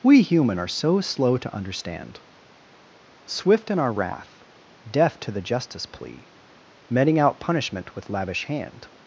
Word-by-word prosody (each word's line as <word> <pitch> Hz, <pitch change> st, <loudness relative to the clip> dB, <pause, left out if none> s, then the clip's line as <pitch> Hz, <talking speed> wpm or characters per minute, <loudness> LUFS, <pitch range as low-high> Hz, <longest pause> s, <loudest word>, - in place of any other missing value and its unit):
We 270 Hz, +1 st, +10 dB
human 155 Hz, -, +3 dB
are 90 Hz, 0 st, -4 dB
so 155 Hz, -, +2 dB
slow 130 Hz, -8 st, +1 dB
to 125 Hz, -, -9 dB
understand! 95 Hz, -10 st, -9 dB, 1.0 s
Swift 220 Hz, +3 st, +2 dB
in 200 Hz, -5 st, +1 dB
our 130 Hz, -6 st, +1 dB
wrath, 100 Hz, -4 st, -6 dB, 0.4 s
deaf 150 Hz, +6 st, +3 dB
to 115 Hz, -, -7 dB
the 100 Hz, -1 st, -6 dB
justice 120 Hz, +6 st, -4 dB
plea, 60 Hz, 0 st, -17 dB, 0.6 s
Meting 135 Hz, +6 st, +4 dB
out 145 Hz, -2 st, +4 dB
punishment 130 Hz, -, -3 dB
with -, -, -12 dB
lavish 95 Hz, -2 st, -3 dB
hand! 150 Hz, 0 st, -8 dB
125 Hz, 145 wpm, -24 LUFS, 95-160 Hz, 1.0 s, We